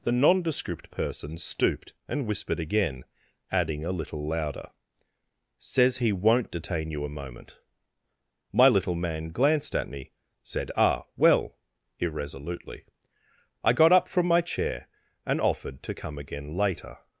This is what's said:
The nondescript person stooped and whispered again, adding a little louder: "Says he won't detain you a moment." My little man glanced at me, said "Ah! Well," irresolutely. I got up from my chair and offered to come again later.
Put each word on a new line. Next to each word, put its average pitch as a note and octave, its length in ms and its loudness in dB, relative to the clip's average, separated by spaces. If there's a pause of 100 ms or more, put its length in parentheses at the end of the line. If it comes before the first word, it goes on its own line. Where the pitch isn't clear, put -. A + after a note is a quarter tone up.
The A#2+ 80 0
nondescript D3+ 760 0
person D#2 480 -4
stooped - 560 -2 (140)
and C3 180 -2
whispered F#2+ 340 -2
again, D#2+ 440 -2 (480)
adding D#2 340 0
a F2 60 -2
little D2+ 360 -4
louder: D#2 440 -4 (880)
"Says - 380 2
he A#2 140 2
won't G#2+ 380 4
detain D#2+ 400 -2
you D2 160 -2
a D2 40 -4
moment." C2+ 500 -10 (920)
My B2 160 6
little G2 280 4
man E2 340 -2
glanced C#3 460 0
at C2 120 0
me, C2+ 240 -10 (300)
said C#2 340 -4
"Ah! F2+ 280 2 (120)
Well," A2+ 400 2 (440)
irresolutely. D2 840 -6 (800)
I A#2 100 4
got D#3+ 200 6
up F3+ 140 4
from F3 180 0
my F3 160 4
chair C#2+ 460 -4 (360)
and D3 160 -2
offered D2 440 0
to G#2+ 100 -4
come D2+ 240 -6
again D2 400 -6
later. F#2 400 -2 (240)